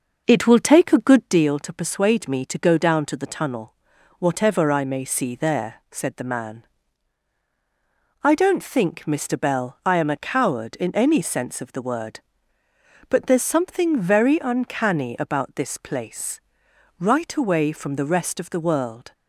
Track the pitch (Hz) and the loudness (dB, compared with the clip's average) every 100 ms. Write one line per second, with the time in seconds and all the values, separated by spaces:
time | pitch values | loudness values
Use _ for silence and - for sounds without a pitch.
0 | _ _ - 240 - 233 - 311 - 277 | _ _ 2 4 6 4 8 6 6 2
1 | - 269 _ 175 147 143 - - 175 - | 6 4 _ 2 2 0 -6 -8 -8 0
2 | 202 233 - 131 131 - 180 165 170 160 | 0 0 -2 -6 -4 -2 2 4 2 0
3 | 147 135 139 - 151 120 110 _ _ _ | -2 -8 -10 -6 -6 -6 -12 _ _ _
4 | _ _ 175 165 214 185 151 143 135 135 | _ _ -2 2 0 2 2 2 -2 -6
5 | 131 - 127 120 160 139 110 - _ - | -6 -6 -6 -2 -2 -2 -4 -12 _ -8
6 | 139 - 127 120 110 113 _ _ _ _ | -8 -8 -6 -6 -6 -14 _ _ _ _
7 | _ _ _ _ _ _ _ _ _ _ | _ _ _ _ _ _ _ _ _ _
8 | _ _ 285 302 392 320 - 277 170 - | _ _ 0 4 2 2 -2 0 0 -2
9 | - 147 - 156 143 131 123 - 190 180 | -6 -4 -4 -2 -2 -2 -4 -4 0 2
10 | 151 147 - 262 233 120 113 - 180 190 | 0 -4 -4 0 0 -2 -8 -6 -4 0
11 | 269 302 - 143 127 - 135 135 123 120 | 2 2 0 -6 -6 -10 -10 -8 -6 -6
12 | 110 - _ _ _ _ _ _ _ _ | -8 -14 _ _ _ _ _ _ _ _
13 | _ 254 - 254 - 320 370 - 349 294 | _ -2 2 0 2 -2 -2 -2 0 0
14 | 175 208 247 320 254 247 240 - 220 165 | 2 4 4 2 0 -4 -4 -4 -2 -2
15 | 123 - 147 143 - - 135 - - 135 | -4 -6 -4 -4 -4 -6 -8 -8 -8 -8
16 | 113 - - - _ _ _ _ _ _ | -8 -12 -12 -12 _ _ _ _ _ _
17 | 180 277 339 - 220 165 151 151 147 139 | 0 0 0 -4 0 0 0 -4 -6 -6
18 | 143 180 - - 175 175 165 151 123 113 | -2 -2 -2 -10 -8 -4 -2 -2 -4 -10
19 | - _ | -20 _